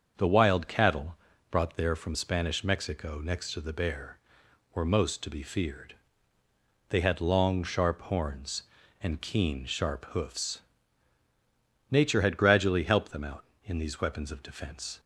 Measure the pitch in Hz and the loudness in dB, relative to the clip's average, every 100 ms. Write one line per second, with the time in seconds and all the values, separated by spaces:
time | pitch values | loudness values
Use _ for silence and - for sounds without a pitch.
0 | _ - 90 104 110 92 80 - 107 76 | _ -2 4 6 6 4 0 4 4 2
1 | 78 - _ _ _ 87 82 - 82 80 | -8 -14 _ _ _ 0 0 -2 -2 -2
2 | - 76 - 90 85 - 95 95 - 85 | -4 -6 -2 -2 -2 -4 -2 -2 -4 -8
3 | 80 76 78 87 - 85 78 78 87 73 | -10 -8 -4 -6 -6 -8 -8 -4 -4 -4
4 | - - _ _ _ _ _ - 85 104 | -12 -20 _ _ _ _ _ -4 2 2
5 | 87 - - 73 71 107 80 67 - - | 2 -2 -8 -10 -6 -4 -4 -6 -18 -20
6 | _ _ _ _ _ _ _ _ _ 95 | _ _ _ _ _ _ _ _ _ 0
7 | 90 87 85 92 92 92 85 - 87 85 | 2 0 2 4 4 2 -2 2 0 0
8 | - 95 76 69 71 - - _ _ _ | -4 -2 -2 -8 -10 -12 -12 _ _ _
9 | 90 78 - 113 85 67 64 - 82 71 | -6 -6 -4 0 0 -2 -8 -4 -4 -4
10 | - 92 71 - - - _ _ _ _ | -6 -6 -6 -8 -8 -10 _ _ _ _
11 | _ _ _ _ _ _ _ _ _ 135 | _ _ _ _ _ _ _ _ _ 2
12 | 147 110 95 85 101 101 95 92 85 107 | 4 4 2 6 8 8 6 0 2 2
13 | - 73 73 71 _ _ - 85 78 - | 2 -10 -10 -12 _ _ -8 -4 -4 -4
14 | 87 80 71 73 - - 71 71 - - | -4 -4 -10 -10 -14 -12 -12 -12 -14 -14